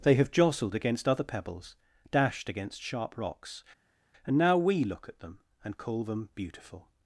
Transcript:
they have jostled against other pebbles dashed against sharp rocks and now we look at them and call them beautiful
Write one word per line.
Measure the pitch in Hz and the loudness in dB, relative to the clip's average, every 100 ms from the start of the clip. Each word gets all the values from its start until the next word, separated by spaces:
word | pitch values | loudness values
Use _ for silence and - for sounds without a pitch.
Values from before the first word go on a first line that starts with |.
they | 143 | 6
have | 131 135 | 6 6
jostled | - 170 143 107 | 4 4 2 -2
against | 107 120 117 - | -2 -2 0 2
other | - | 0
pebbles | 143 120 - 87 - _ _ _ - | 0 -6 -8 -12 -14 _ _ _ 0
dashed | 143 135 - - | 2 2 0 -8
against | 101 98 - | -6 -8 -8
sharp | - 123 113 - | -8 -6 -6 -4
rocks | 95 - - - - - _ _ _ _ | -6 -6 -16 -18 -18 -20 _ _ _ _
and | - 139 | 0 2
now | 175 180 | 4 4
we | 175 196 | 2 2
look | 113 90 - | 0 -4 -12
at | - | -14
them | 85 95 _ _ | -14 -16 _ _
and | 107 - | -12 -8
call | - 113 | -6 -4
them | 110 110 107 | -4 -6 -6
beautiful | - 90 - - 90 _ _ | -8 -10 -10 -18 -20 _ _